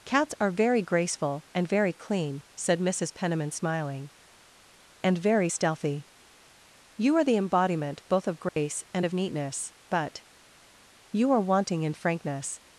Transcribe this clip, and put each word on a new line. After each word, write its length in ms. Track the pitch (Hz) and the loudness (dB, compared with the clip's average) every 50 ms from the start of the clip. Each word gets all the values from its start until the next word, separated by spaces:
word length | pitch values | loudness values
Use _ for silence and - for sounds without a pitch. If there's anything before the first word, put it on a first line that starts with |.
| - | -4
"Cats 300 | - 254 277 302 302 - - | 0 2 2 2 0 -2 -2
are 120 | 214 196 | -2 0
very 300 | 180 190 214 240 247 233 | 2 2 2 2 2 0
graceful, 640 | 185 - 180 170 175 175 - - 160 143 139 147 - - - | 0 2 0 0 0 0 -2 -2 -2 -2 -2 -6 -10 -6 -2
and 140 | 180 180 | -2 0
very 260 | 175 202 208 208 185 160 | 0 2 2 2 0 -2
clean," 500 | - - - 208 190 160 143 139 147 - - - | -6 -6 -4 -2 -2 -2 -4 -6 -8 -12 -16 -12
said 260 | - - - 175 165 | -6 0 0 0 2
Missus 300 | 180 180 185 - 180 156 | 2 -2 0 -2 -6 -6
Penniman, 400 | - - 190 170 165 160 151 151 | -6 -4 -4 -2 -2 -2 -2 -4
smiling. 580 | - - - 160 160 160 151 143 139 135 139 143 - - - - - - - - - - - - - - - - - - - | -6 -4 -4 -4 -2 -4 -4 -6 -8 -10 -12 -14 -18 -20 -20 -20 -20 -20 -20 -20 -20 -20 -20 -20 -20 -20 -20 -20 -14 -2 2
"And 120 | 190 185 | 2 2
very 340 | 170 170 208 226 214 185 | 2 2 4 4 4 2
stealthy. 600 | 165 - - 180 165 160 - - 151 143 147 143 - - - - - - - - - - - - - - - - - - | 2 0 0 0 0 0 0 -2 -4 -2 -4 -8 -14 -20 -20 -20 -20 -20 -20 -20 -20 -20 -20 -20 -20 -20 -20 -20 -18 -4
You 200 | - 214 269 311 | 0 2 4 4
are 60 | 330 311 | 4 4
the 120 | 277 233 | 4 4
embodiment 680 | 208 196 185 - 180 185 185 175 160 151 143 143 - - | 2 2 2 2 2 4 2 0 0 -2 -4 -8 -10 -2
both 200 | - 190 190 - | 0 0 0 0
of 120 | 196 170 - | -2 -6 -4
grace 440 | - 185 - 156 147 147 - - - - - | -6 -4 -2 -2 -2 -2 -4 -8 -10 -6 -2
and 120 | 185 | -2
of 120 | 180 170 180 | 0 0 0
neatness; 600 | 180 190 185 - 151 143 139 135 - - - - - - - | -2 -2 -2 -4 -4 -6 -6 -6 -8 -10 -10 -14 -20 -6 -2
but 360 | 185 170 151 135 - - - - - - - - - - - - - - - - - - - - - | -2 -2 -2 -2 -8 -14 -20 -20 -20 -20 -20 -20 -20 -20 -20 -20 -20 -20 -20 -20 -20 -20 -14 -4 0
you 180 | 202 240 269 | 0 4 4
are 100 | 269 226 | 4 4
wanting 420 | 196 185 190 196 196 - 180 160 160 | 4 4 2 2 2 0 -2 0 0
in 100 | 156 151 | -2 -4
frankness." 680 | - - 175 165 165 - 156 139 139 139 - - - - - - | -2 -2 -2 -2 -2 -4 -6 -6 -6 -8 -10 -12 -12 -16 -20 -20